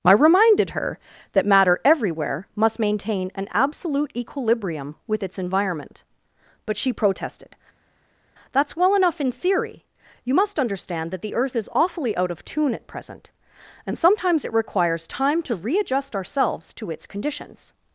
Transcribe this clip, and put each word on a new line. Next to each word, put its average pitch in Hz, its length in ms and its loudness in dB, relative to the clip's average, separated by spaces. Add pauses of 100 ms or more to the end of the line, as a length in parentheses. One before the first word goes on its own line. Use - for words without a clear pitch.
I 185 100 8
reminded 320 580 6
her - 280 -4 (340)
that 190 120 2
matter 196 400 4
everywhere 175 680 2
must 220 240 0
maintain 208 560 -2
an 196 180 -6
absolute 285 640 -2
equilibrium 220 800 -2 (120)
with 214 140 -2
its 185 160 -6
environment, 185 680 -4 (640)
but 214 120 -2
she - 140 0
protested. - 640 -2 (960)
"That's - 240 0
well 370 200 4
enough 370 240 2
in 269 100 0
theory; 254 540 -2 (400)
you 254 100 0
must 392 240 2
understand 180 540 -2
that 180 100 -6
the 214 140 -6
Earth 254 180 -2
is 220 180 -4
awfully 285 440 0
out 180 160 0
of - 120 -10
tune 196 300 -2
at - 140 -10
present, - 420 -14 (560)
and 190 100 -4
sometimes 359 480 2
it - 80 -6
requires 175 540 0
time 294 380 -2
to 240 100 -4
readjust 262 640 -2
ourselves 180 580 -2
to 190 160 -8
its - 160 -8
conditions." - 680 -8 (180)